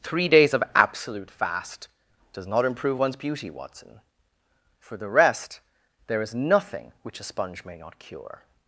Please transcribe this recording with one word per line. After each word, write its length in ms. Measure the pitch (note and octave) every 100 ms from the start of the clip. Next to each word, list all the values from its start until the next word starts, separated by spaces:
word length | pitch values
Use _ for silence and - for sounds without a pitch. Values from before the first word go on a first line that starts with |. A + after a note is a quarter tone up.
"Three 240 | - E3 F3
days 260 | D#3 D3
of 100 | B2+ -
absolute 560 | - G#2 - - G#2 F#2+
fast 560 | - F2+ F2 - - - _ _ _ _
does 140 | - F#2+
not 180 | A2
improve 340 | B2+ A#2+ C#3+ C3
one's 200 | C3+ B2+
beauty, 340 | C#3+ D3 F#2
Watson. 500 | C2+ C2+ - - G#2+ _ _ _ _ _ _ _ _
For 180 | - G#2+
the 120 | G#2
rest, 520 | B2 D#3+ A2+ - - _ _ _ _ -
there 140 | A2+
is 120 | G#2+
nothing 600 | A#2 D3 G3 - C2+ A#1 _
which 160 | A2+ -
a 40 |
sponge 420 | - - F#2+ E2+
may 120 | F#2 E2+
not 220 | D#2+ -
cure. 440 | - D2 G1+ - _ _